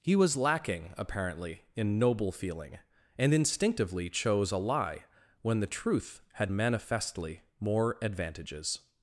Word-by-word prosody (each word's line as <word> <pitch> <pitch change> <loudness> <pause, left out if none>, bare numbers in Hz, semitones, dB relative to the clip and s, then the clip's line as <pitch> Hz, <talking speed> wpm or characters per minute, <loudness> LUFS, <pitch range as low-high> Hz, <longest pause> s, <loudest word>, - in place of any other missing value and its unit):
He 180 +3 +4
was 185 -7 +6
lacking, 130 - 0
apparently, 90 -4 -5
in 105 -1 +1
noble 110 -5 +3
feeling, 85 -5 -8 0.4
and 135 +4 +5
instinctively 150 - +2
chose 100 +1 +2
a - - 0
lie - - -1 0.4
when 115 -1 +1
the 100 - 0
truth - - -2
had 105 -2 -1
manifestly 100 -6 -1 0.2
more 110 +3 +1
advantages. 80 -6 -4
105 Hz, 125 wpm, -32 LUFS, 90-120 Hz, 0.4 s, was